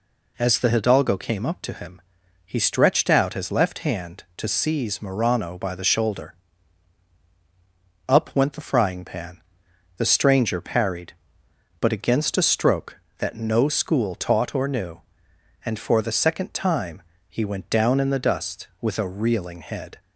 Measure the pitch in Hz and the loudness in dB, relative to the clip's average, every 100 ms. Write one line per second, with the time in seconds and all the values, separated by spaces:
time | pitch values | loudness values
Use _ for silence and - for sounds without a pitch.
0 | _ _ _ - 120 - 117 117 123 131 | _ _ _ -2 0 2 2 4 6 4
1 | 131 98 - 101 123 175 - - 85 90 | 4 0 -2 -2 -2 -4 -8 -10 -12 -14
2 | _ _ _ _ _ 120 - - 156 - | _ _ _ _ _ -2 -2 4 2 2
3 | - 151 92 101 90 104 175 - 160 104 | 2 2 2 -4 -2 0 0 0 -2 -2
4 | 87 87 - - 107 - 156 156 113 - | -6 -14 -18 -8 -6 -2 -2 -2 -4 -6
5 | 101 95 117 120 87 90 95 92 92 - | -6 0 2 2 -2 -6 -6 -4 -2 0
6 | 110 95 78 _ _ _ _ _ _ _ | 0 -2 -10 _ _ _ _ _ _ _
7 | _ _ _ _ _ _ _ _ _ _ | _ _ _ _ _ _ _ _ _ _
8 | - 139 - 139 139 - - 127 98 92 | 2 2 4 0 0 -2 0 2 2 -2
9 | 90 90 85 87 _ _ _ _ _ _ | -8 -10 -10 -14 _ _ _ _ _ _
10 | - - 139 135 117 87 - 123 104 87 | -2 2 4 4 2 -2 -2 0 0 -4
11 | 87 _ _ _ _ _ _ _ 117 107 | -10 _ _ _ _ _ _ _ 0 0
12 | - 127 - - - - 143 85 - - | 2 2 0 -2 0 2 2 2 -4 -20
13 | _ _ 104 110 113 110 147 - - 147 | _ _ -6 -4 0 2 2 0 0 0
14 | 101 90 - 110 120 131 139 123 90 85 | 0 -4 0 2 2 -2 -2 -2 -4 -10
15 | _ _ _ _ _ _ 117 110 - 113 | _ _ _ _ _ _ -6 -6 2 2
16 | 110 - 160 - 180 - 190 151 90 82 | 2 0 0 0 -8 -4 -2 0 -4 -10
17 | _ _ _ - 104 98 - 110 113 135 | _ _ _ -4 -4 -4 0 2 4 2
18 | 135 135 127 87 - - - _ 113 107 | 0 0 0 -2 -6 -12 -20 _ -4 -2
19 | 95 95 117 113 87 87 - 98 85 - | -4 -2 0 0 -4 -12 -10 -10 -10 -16
20 | _ | _